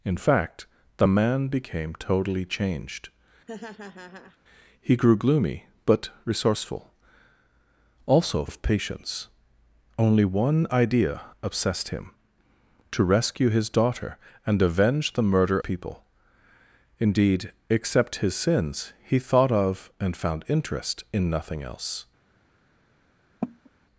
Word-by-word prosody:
In 95 -4 -2
fact, - - +1 0.3
the 95 - +5
man 115 +8 +3
became 95 - -5
totally 95 0 -2
changed. 90 -5 -5 1.7
He 130 - +3
grew 120 -2 +6
gloomy 135 +8 +1 0.2
but - - +3 0.2
resourceful, - - -1 1.1
also - - +3
of - - -14
patience. 105 -3 -3 0.7
Only 110 -2 +5
one 130 - +2
idea 120 -1 +2 0.2
obsessed - - -1
him, - - -10 0.8
to - - +2
rescue 115 +6 +3
his 110 0 +1
daughter 120 +2 0 0.3
and 105 -2 +1
avenge 110 - +3
the 120 - 0
murder 95 -1 +3
people; 95 -2 -7 0.9
indeed, 100 -4 +2 0.2
except 115 0 +2
his - - -1
sins, 75 -3 -1
he 130 - +1
thought 130 0 +4
of 95 -3 0
and 95 -4 -2
found 80 -2 -4
interest 150 +1 -2
in 90 -5 +1
nothing 80 -2 -5
else. 65 - -6
105 Hz, 105 wpm, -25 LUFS, 95-125 Hz, 1.7 s, grew